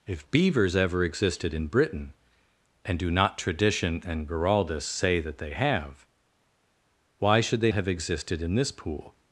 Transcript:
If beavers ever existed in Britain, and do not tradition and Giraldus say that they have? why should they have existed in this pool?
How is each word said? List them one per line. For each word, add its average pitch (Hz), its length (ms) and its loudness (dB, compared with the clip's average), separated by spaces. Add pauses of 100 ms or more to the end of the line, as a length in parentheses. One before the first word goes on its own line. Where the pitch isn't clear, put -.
If 90 240 -8
beavers 139 440 4
ever 90 280 2
existed 87 500 -2
in 78 140 -4
Britain, 76 460 -2 (720)
and 90 140 -2
do 87 140 -2
not 92 260 4
tradition 87 680 0
and 80 220 -4
Giraldus 82 580 0
say 90 360 0
that 78 160 -8
they 76 140 -10
have? 82 540 -4 (1120)
why 107 220 6
should 113 200 0
they 113 100 4
have 95 160 0
existed 85 540 -2
in 85 140 0
this 139 160 0
pool? - 420 -8 (180)